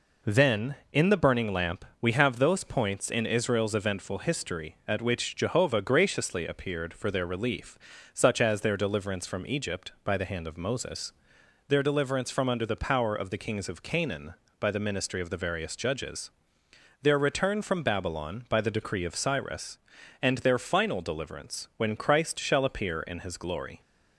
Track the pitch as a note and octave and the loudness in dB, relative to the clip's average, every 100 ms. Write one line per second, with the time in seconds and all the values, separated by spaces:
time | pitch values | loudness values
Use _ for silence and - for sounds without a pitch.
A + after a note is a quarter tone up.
0 | _ _ - G#2 C#3+ G#2 B2 C#3 _ C#3 | _ _ 2 6 6 4 -2 -6 _ 2
1 | F3+ G3+ C#3+ A#2+ A2 F#2 F2 F2 - _ | 4 6 6 4 2 2 0 -2 -10 _
2 | A#2 A#2+ C#3+ A#2 C#3+ F#3 - - G#2 G2 | 2 4 4 6 2 2 -2 -2 -2 -2
3 | - A#2 A2+ A#2+ A#2 A#2+ A2 G#2 G#2 G2 | -4 -2 0 0 2 2 2 0 0 -2
4 | - G2 - E3 - E2+ D#2 - - G#2+ | -4 -4 -2 -4 -4 -6 -8 -12 -4 -2
5 | A#2 A#2+ - - G#2+ D#3+ F3+ A2+ G2 C3+ | 0 0 -2 -2 0 2 2 0 2 2
6 | G3 - - F2+ E2 - G2 E2+ E2 - | 2 0 -4 -4 -6 -8 -6 -6 -6 -4
7 | G#2+ F#2+ F2 F2+ B2 G2 - - - - | -2 -2 -2 -2 -2 -4 -8 -20 -20 -20
8 | - - C3 - A#2 G#2 A2 G2+ G2+ G#2 | -16 2 2 4 2 2 0 0 0 0
9 | G2 F#2 - F#2+ F2+ C#3 - F2+ - - | -2 -6 -6 -8 -4 -4 -4 -8 -10 -8
10 | - G2 F#2 F#2 D#2+ D#2 F2+ B2 - - | -2 -2 -2 -4 -6 -6 -4 -4 -6 -8
11 | - _ _ _ _ _ _ C#3+ C#3 D3 | -10 _ _ _ _ _ _ 2 2 0
12 | C3 C3+ B2 - C3 A#2+ A2+ G#2+ - C3+ | 0 -2 -2 0 0 0 -2 -2 0 0
13 | A2+ G#2 F#2+ G#2 - G#2 G2 F2+ - D#3+ | 0 -2 -4 -6 -4 -4 -6 -10 -4 -4
14 | D#3 D#2 D2 - _ _ G#2+ G2+ G#2 G2 | -2 -6 -12 -18 _ _ -2 0 -2 -2
15 | - F#2+ E2+ F2+ F2 E2+ D#2+ - B2 C3+ | -4 -4 -4 -4 -4 -4 -6 -4 -4 -4
16 | C2+ - - _ _ _ _ - - _ | -6 -10 -12 _ _ _ _ -20 -20 _
17 | D3 C#3+ C#3+ - G3 G#3 - F#3 B2 G2+ | 4 6 4 2 0 0 0 0 2 0
18 | F2 D#2 D2+ G#2 B2+ A2 G#2+ G#2+ - G2+ | 0 -4 -6 -8 0 2 2 -2 -2 -4
19 | E2+ - C3+ C3+ - D#2+ - - _ - | -2 -2 -2 -2 -4 -8 -10 -16 _ -20
20 | - - C3 B2+ C3 B2 - F3+ G#3+ G#2+ | -20 -2 0 2 4 2 2 2 2 -2
21 | E2+ D#2+ D2+ D2 D2+ - - _ A2 G#2+ | -4 -4 -6 -10 -10 -12 -12 _ -2 0
22 | - D3 D#3+ - - C#3+ C3+ - G2 D#2+ | 4 4 2 -6 2 2 2 -2 -4 -4
23 | - F2 F#2+ - E2+ E2 C2 D#2+ _ _ | -6 -8 -8 -8 -6 -6 -8 -14 _ _
24 | _ | _